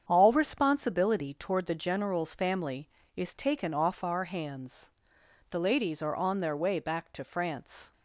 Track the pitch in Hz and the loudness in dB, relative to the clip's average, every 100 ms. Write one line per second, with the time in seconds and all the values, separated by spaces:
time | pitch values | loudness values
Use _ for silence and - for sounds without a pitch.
0 | - 175 208 262 302 - 277 285 - 175 | 4 8 8 8 0 2 2 4 0 2
1 | 196 208 139 143 - 185 180 160 175 190 | 2 0 -4 -8 -2 -2 0 -4 -2 -2
2 | 202 180 160 - 185 190 156 131 151 _ | 0 -2 -2 -2 -2 0 -2 -6 -10 _
3 | _ - 180 - 277 294 170 151 165 - | _ -8 -8 -2 -2 -2 -2 0 0 0
4 | 180 175 175 180 151 139 127 - - _ | -4 -4 -4 -6 -6 -8 -12 -14 -20 _
5 | _ _ _ _ _ 175 180 269 196 151 | _ _ _ _ _ -2 0 2 0 -2
6 | 151 - 185 196 165 147 175 180 156 165 | -4 -2 -2 0 -2 0 0 -2 -2 -6
7 | - - - 175 175 139 - - - _ | -6 -12 -8 -4 -4 -4 -10 -16 -16 _